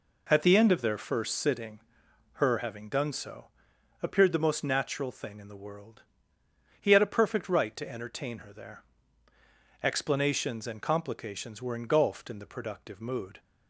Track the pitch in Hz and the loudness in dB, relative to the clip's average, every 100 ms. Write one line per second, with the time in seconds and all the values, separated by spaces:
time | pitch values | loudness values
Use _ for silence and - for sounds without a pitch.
0 | _ _ - 151 180 196 226 165 113 107 | _ _ 2 4 6 8 6 4 2 -2
1 | - 127 110 - 151 123 113 107 _ _ | -2 -2 -2 -2 -2 -2 -8 -16 _ _
2 | _ _ _ - 135 117 120 104 107 135 | _ _ _ 0 2 2 -2 -8 -4 -2
3 | 151 - 117 107 - _ _ _ _ _ | -2 -6 -10 -14 -18 _ _ _ _ _
4 | - - 185 151 156 147 143 135 127 - | -2 4 4 6 0 0 0 -2 -2 -6
5 | 131 - 107 104 101 101 101 101 104 113 | -6 -6 -12 -12 -14 -12 -12 -14 -18 -20
6 | _ _ _ _ _ _ _ _ 202 202 | _ _ _ _ _ _ _ _ 6 6
7 | 202 - 214 208 - 175 110 - 156 120 | 6 2 2 0 2 2 2 -4 -10 -8
8 | 117 - 131 113 104 104 107 107 _ _ | -8 -8 -8 -10 -14 -16 -16 -16 _ _
9 | _ _ _ _ _ _ _ _ 139 - | _ _ _ _ _ _ _ _ -2 -2
10 | - 139 143 139 135 113 110 110 - 165 | 0 2 2 0 -4 -6 -8 -6 0 0
11 | 156 113 113 101 123 104 123 117 117 151 | 0 -8 -8 -10 -12 -8 -6 -6 2 4
12 | 123 - - 107 101 - 110 101 - 98 | 4 -2 -12 -12 -10 -10 -8 -10 -14 -10
13 | 113 127 95 95 _ _ | -6 -6 -6 -14 _ _